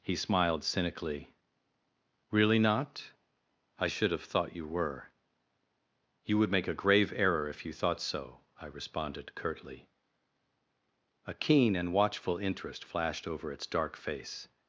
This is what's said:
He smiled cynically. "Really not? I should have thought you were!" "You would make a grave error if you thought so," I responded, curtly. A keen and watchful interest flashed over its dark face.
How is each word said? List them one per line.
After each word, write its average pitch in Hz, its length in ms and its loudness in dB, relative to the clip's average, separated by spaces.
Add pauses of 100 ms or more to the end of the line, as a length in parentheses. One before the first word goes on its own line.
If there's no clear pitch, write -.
He 92 120 -2
smiled 85 480 2
cynically. 80 680 -4 (960)
"Really 107 300 4
not? 110 520 0 (680)
I 90 80 0
should 90 240 0
have 80 120 -2
thought 82 320 -2
you 82 120 -6
were!" 78 400 -2 (1160)
"You 107 140 2
would 107 140 2
make 92 160 2
a 85 80 -2
grave 98 400 4
error 82 340 2
if - 160 -12
you 80 80 -6
thought 85 300 -2
so," 64 400 -8 (180)
I 80 60 -12
responded, 73 680 -8
curtly. 67 520 -8 (1400)
A - 80 -8
keen 123 420 4
and 87 180 -2
watchful 98 440 2
interest 95 460 -4
flashed 82 420 -4
over 78 260 -6
its - 140 -8
dark 78 300 -2
face. - 540 -10 (180)